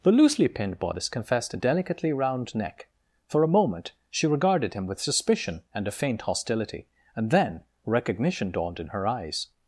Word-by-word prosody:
The 185 - +8
loosely 295 +5 +7
pinned 100 -4 -5
bodice 90 -2 -3
confessed 120 0 -2
a - - -4
delicately 170 +2 0
round 130 -3 -2
neck. 110 - -5 0.4
For 150 +1 +3
a 160 - +4
moment 185 - +2 0.2
she 160 - +1
regarded 175 +4 +3
him 95 -2 -5
with 95 - -7
suspicion 145 - +1
and 100 0 -4
a - - -1
faint 125 0 -2
hostility, 110 -3 -3 0.3
and 110 0 -2
then - - +3 0.2
recognition 120 - 0
dawned 85 0 -4
in - - -8
her - - -4
eyes. - - -3
125 Hz, 175 wpm, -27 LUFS, 105-170 Hz, 0.4 s, The